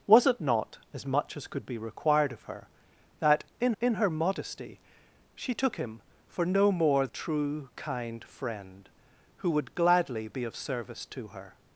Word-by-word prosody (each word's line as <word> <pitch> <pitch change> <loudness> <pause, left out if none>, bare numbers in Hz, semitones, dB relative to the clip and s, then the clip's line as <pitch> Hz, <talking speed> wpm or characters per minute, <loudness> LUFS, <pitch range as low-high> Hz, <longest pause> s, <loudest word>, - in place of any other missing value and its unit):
Was 225 +6 +10
it 245 -7 +3
not 120 -7 0
as - - -8
much - - 0
as - - -8
could - - -6
be 120 - -5
required 145 +6 +2
of 120 - -12
her, - - -11 0.5
that, 150 0 +5 0.2
in 245 -1 +2
in 240 -1 +2
her 210 -2 +3
modesty, 165 +4 -3 0.5
she 250 - -3
took 265 +1 0
him 110 -1 -6 0.3
for 175 - -1
no 195 +3 +5
more 145 -7 +3
true, 145 0 -3
kind 115 -2 -5
friend, 100 -6 -8 0.5
who 175 - 0
would 150 -1 -1
gladly 170 -11 +3
be 125 +2 -4
of 115 - -6
service 125 -5 -5
to - - -9
her? - - -14
150 Hz, 170 wpm, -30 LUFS, 120-180 Hz, 0.5 s, Was